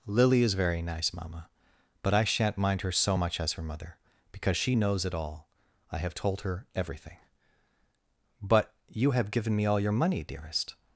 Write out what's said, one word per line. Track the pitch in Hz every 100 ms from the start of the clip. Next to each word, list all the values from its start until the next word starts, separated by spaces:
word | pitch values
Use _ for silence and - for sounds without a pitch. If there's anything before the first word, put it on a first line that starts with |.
"Lily | 104 107 127 127
is | 120
very | 98 90 85
nice, | 85 82 78
mamma; | 82 82 82 - _ _ _ _ _
but | 98
I | 104
shan't | 107 - 107 98
mind | 98 95
her | 92
so | - -
much | 95 87 -
as | 82
her | -
mother, | 80 73 80 - _ _ _
because | - - 87
she | -
knows | 123 104 98
it | 90
all. | 85 78 76 - _ _ _ _
I | 87
have | 85
told | - 101 95
her | 95 90 -
everything." | - 85 80 - - _ _ _ _ _ _ _ _ _ _ _ _
"But | 98 110 - _ _
you | 107 135
have | 123 104
given | 117 110
me | 104
all | 104 104
your | 104
money, | 107 175 123
dearest." | - 69 80 - - - _